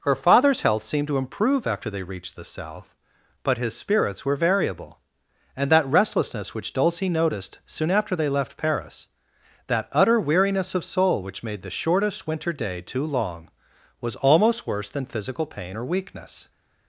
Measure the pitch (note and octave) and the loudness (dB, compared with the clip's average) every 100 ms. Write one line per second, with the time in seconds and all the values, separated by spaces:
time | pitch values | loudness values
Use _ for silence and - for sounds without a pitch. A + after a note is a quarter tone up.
0 | D3 C3+ F3 A3 C#4 C4+ A#2+ A2 - D3 | 2 2 6 8 6 4 2 2 0 -2
1 | D3 C#3 C3 - A#3 C#4 B2 G2+ - G2 | 0 -2 -2 0 2 2 0 -4 -4 -6
2 | F2+ F#2 - - F2 - D#2+ E2 - _ | -6 -8 -8 -12 -12 -10 -8 -10 -14 _
3 | _ _ _ _ - A#2 A#2+ - - G#3 | _ _ _ _ -2 0 -2 -4 0 0
4 | A2 F#2+ C#3 C#3 E3 G3 C#3+ F2 D#2 - | 2 -2 -2 0 2 2 0 -4 -12 -18
5 | _ _ _ _ _ - C#3 D#3+ C#3 D3+ | _ _ _ _ _ -4 4 4 6 2
6 | G#3+ F#3+ - A2+ G2 A2+ - - D#3 E3 | 4 0 -2 -4 -6 -6 -4 0 0 0
7 | F#3+ D#3+ D#3+ G#2+ - - _ - D#3+ G3 | -2 2 0 -2 -8 -14 _ -4 0 0
8 | G#3 E3+ D3+ C#3 C#3+ - D#3 A#2+ D2+ - | 0 -2 0 0 -2 -4 -2 -2 -6 -16
9 | - _ _ _ _ _ - A#2 - C#3 | -18 _ _ _ _ _ -2 -2 0 2
10 | G3+ A#3 C#3+ E3 G3 G3 F3+ F3+ - - | 4 4 2 2 2 0 -2 -4 -2 0
11 | F#3+ A#2+ F#2 - A2+ G#2 F#2 - D#3+ F#3 | 2 0 -4 -6 -6 -6 -6 -4 0 2
12 | G#3 - - D#3 F3 D3 G#2+ F2+ F2+ C3 | 0 -4 -6 -4 -4 -4 -4 -4 -4 -4
13 | D3 C#3 G2 E2+ D#2+ _ _ _ _ _ | -2 -2 -2 -6 -14 _ _ _ _ _
14 | A#2+ G#2 C3+ E3 A3 A3+ - G#2 G#2 C#3+ | -8 2 6 6 6 2 -2 -4 -2 -6
15 | A2+ A2 G2+ B2 - - F2+ G2+ B2+ F#3 | -4 -4 -4 -4 -6 -6 -8 -6 -4 -4
16 | F#3 - - - - _ _ _ | -6 -16 -14 -16 -18 _ _ _